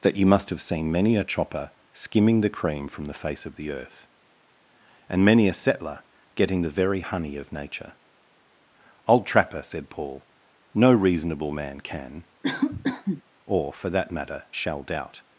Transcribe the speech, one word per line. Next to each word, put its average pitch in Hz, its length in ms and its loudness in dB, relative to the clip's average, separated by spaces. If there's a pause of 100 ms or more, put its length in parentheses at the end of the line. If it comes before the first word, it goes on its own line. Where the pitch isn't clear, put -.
"That 95 160 2
you 98 80 2
must 98 240 6
have 87 120 -6
seen 80 300 -2
many 101 240 4
a 98 80 0
chopper 78 480 -4 (220)
skimming 110 480 4
the 104 80 2
cream 73 380 -4
from 76 180 -10
the 71 160 -10
face 76 240 -8
of 69 100 -14
the 76 160 -10
earth, - 360 -14 (1000)
and 92 160 2
many 110 240 6
a 92 60 2
settler 78 500 -4 (300)
getting 95 300 0
the 76 120 -4
very 95 260 0
honey 82 360 -6
of 71 160 -12
nature, - 440 -12 (1120)
old 117 180 6
trapper," 95 340 4
said 76 300 -10
Paul, 69 340 -10 (480)
"no 123 200 8
reasonable 82 580 2
man 71 300 -8
can, 73 440 -12 (1200)
or, 76 280 -2
for - 160 -8
that 90 240 -2
matter, 73 380 -8
shall 73 320 -6
doubt. 71 380 -8 (180)